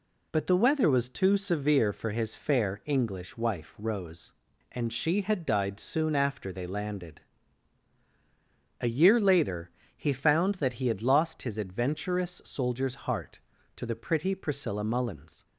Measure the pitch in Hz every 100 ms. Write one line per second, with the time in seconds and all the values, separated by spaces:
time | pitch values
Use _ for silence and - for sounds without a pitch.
0 | _ _ _ 156 151 180 240 294 185 127
1 | 120 - 190 202 - 160 139 147 107 98
2 | 110 110 110 - - 131 101 101 - 139
3 | 113 95 90 - 117 90 76 - 110 104
4 | 85 80 - _ _ _ _ 123 117 -
5 | 160 196 190 202 160 107 98 98 - 160
6 | 156 147 139 - 98 90 90 101 104 101
7 | 85 76 _ _ _ _ _ _ _ _
8 | _ _ _ _ _ _ _ _ 123 120
9 | 175 233 196 185 113 87 85 _ _ _
10 | 147 131 156 151 190 185 131 110 123 101
11 | 117 143 165 - 120 104 98 98 123 156
12 | - 180 180 - - - 127 120 131 127
13 | - 107 - - _ _ _ - 117 113
14 | - 160 185 190 - 139 - 101 107 120
15 | 123 76 78 - _